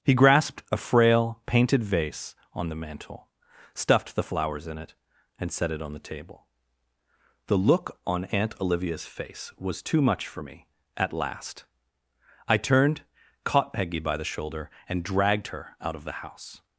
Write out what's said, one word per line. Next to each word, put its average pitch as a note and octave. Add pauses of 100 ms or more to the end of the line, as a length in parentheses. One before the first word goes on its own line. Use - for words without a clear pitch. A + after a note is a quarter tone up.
He C3+
grasped C#3
a G#2+
frail, A#2
painted A#2+
vase E2+ (180)
on F2
the D#2
mantel, D#2 (460)
stuffed -
the G#2+
flowers D#2
in D#2
it, D#2 (440)
and F2+
set E2
it D#2
on D2+
the D2
table. D#2 (1000)
The G2+
look B2
on F2+
Aunt G#2
Olivia's F2
face -
was F#2
too D#3
much A#2
for -
me C#2+ (280)
at -
last. - (840)
I A2
turned, C3+ (420)
caught -
Peggy F2
by D#2
the D2+
shoulder D#2 (180)
and F2+
dragged G2
her -
out D#2+
of D2
the D2
house. - (160)